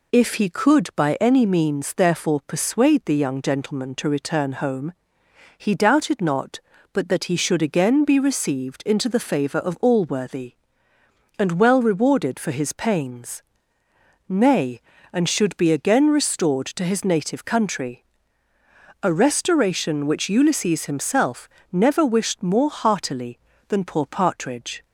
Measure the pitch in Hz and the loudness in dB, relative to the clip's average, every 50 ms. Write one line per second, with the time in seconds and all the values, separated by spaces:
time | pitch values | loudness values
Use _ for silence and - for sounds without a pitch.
0 | _ _ - 240 233 - - - 208 180 _ - - 285 302 285 180 - _ - | _ _ 4 4 4 2 0 -2 -4 -2 _ 0 2 4 4 4 2 0 _ 0
1 | 147 147 147 - 208 240 262 269 233 202 185 170 156 151 147 143 139 - - - | 0 0 0 0 2 4 4 4 4 4 2 2 2 0 -2 -4 -6 -6 -2 2
2 | 190 175 160 - - 165 151 143 _ - - - - - - 220 240 302 311 269 | 2 2 2 0 -2 -2 -2 -2 _ -6 -8 -6 -6 -4 0 2 2 4 4 2
3 | _ - 147 147 143 131 135 135 - 156 139 139 135 - 151 135 131 135 131 - | _ -2 0 0 0 -2 -4 -4 -2 -2 -2 -2 -4 -6 -8 -8 -6 -8 -8 -6
4 | - 156 147 139 - - 160 156 143 135 131 - 156 139 135 131 139 165 - _ | -2 -2 -2 -2 -4 -4 -2 -2 -2 -2 -4 -4 -4 -4 -4 -4 -8 -10 -10 _
5 | _ _ _ _ _ _ _ _ - - _ _ - 214 208 - 214 208 262 302 | _ _ _ _ _ _ _ _ -20 -20 _ _ -2 -2 0 2 4 4 4 4
6 | - - 302 - 180 156 139 135 - - - - _ _ _ _ _ _ _ 208 | 2 -2 -4 -2 0 0 0 -2 -4 -8 -16 -20 _ _ _ _ _ _ _ -6
7 | 170 175 190 170 - - 175 165 - - 185 156 160 147 - 170 180 214 262 302 | -2 -2 -2 -2 0 -2 -2 -2 0 0 0 0 0 0 0 2 2 4 4 2
8 | 294 294 277 277 262 285 262 - - - 143 131 127 131 131 - - - 214 202 | 4 4 2 2 2 0 -2 -2 -4 -4 -4 -4 -6 -8 -10 -8 -4 -2 -2 0
9 | - 240 208 233 - - 180 147 143 143 - 156 - 185 170 - - 254 240 220 | 0 -2 -2 -2 -2 -2 -2 -2 -2 -2 -2 -4 -4 -4 -4 0 2 2 4 2
10 | 180 131 143 131 127 127 - 135 127 120 _ _ _ _ _ _ _ _ _ _ | 2 0 -4 -6 -6 -8 -8 -10 -10 -12 _ _ _ _ _ _ _ _ _ _
11 | _ _ _ _ _ _ _ - 208 185 170 170 220 240 262 262 233 226 202 180 | _ _ _ _ _ _ _ -2 -2 0 2 4 4 6 6 4 4 2 2 2
12 | 233 269 285 233 - 131 - - - 175 127 135 147 - - - - 226 208 165 | 2 2 2 2 0 -4 -6 -4 -6 -6 -4 -4 -4 -6 -6 -4 -2 -2 -2 -2
13 | 139 127 123 120 123 - - - _ _ _ _ _ _ _ _ _ _ _ _ | -4 -6 -10 -14 -14 -14 -16 -16 _ _ _ _ _ _ _ _ _ _ _ _
14 | _ _ _ _ _ - 185 190 233 277 269 202 139 127 120 - _ _ _ _ | _ _ _ _ _ -4 0 2 4 4 4 2 0 -2 -6 -12 _ _ _ _
15 | - _ - 180 180 160 - - 214 185 - - 180 160 160 147 - 196 208 262 | -20 _ -4 -2 -2 0 0 0 0 -2 0 0 2 2 2 2 2 2 4 4
16 | 294 302 294 294 - - - - 185 156 135 131 131 - - - 185 170 202 180 | 4 4 4 2 0 -2 -4 0 0 0 0 0 -4 -8 -6 -4 -2 -2 -2 -2
17 | - 190 170 156 - - - 139 - - 226 233 220 185 - - 135 123 120 _ | 0 0 0 0 -2 -4 -12 -10 -8 -2 0 0 0 -2 -4 -8 -8 -10 -10 _
18 | _ _ _ _ _ _ _ _ _ _ _ _ _ _ _ _ - - - _ | _ _ _ _ _ _ _ _ _ _ _ _ _ _ _ _ -20 -20 -14 _
19 | - 196 160 160 240 294 285 - - - 349 302 226 190 170 - - 175 151 147 | -2 0 2 4 4 2 2 0 0 2 2 2 2 0 0 -4 -4 -4 -2 -2
20 | 143 147 151 143 - - 190 233 285 320 294 - - 185 165 151 - - 143 135 | 0 -2 -2 -2 -2 -2 2 2 4 2 2 0 -2 -2 -2 -2 -2 -6 -6 -6
21 | - - - 269 202 135 120 - - _ _ _ _ _ - 180 214 277 285 - | -6 -2 0 0 0 0 -4 -8 -16 _ _ _ _ _ 0 2 2 2 4 2
22 | 320 247 214 226 - - - _ - 175 185 233 285 302 - - - 226 208 170 | 0 2 2 0 0 -2 -6 _ -2 0 2 2 2 0 -2 0 2 2 2 2
23 | - - 147 123 123 120 120 _ _ _ _ _ _ _ 214 196 180 - - 160 | -4 -8 -8 -8 -8 -10 -14 _ _ _ _ _ _ _ -4 -4 -4 -2 -2 -4
24 | 143 _ - - 190 165 - - - 139 123 120 _ - - - _ _ | -4 _ -2 0 0 0 0 -2 -10 -10 -10 -10 _ -12 -14 -14 _ _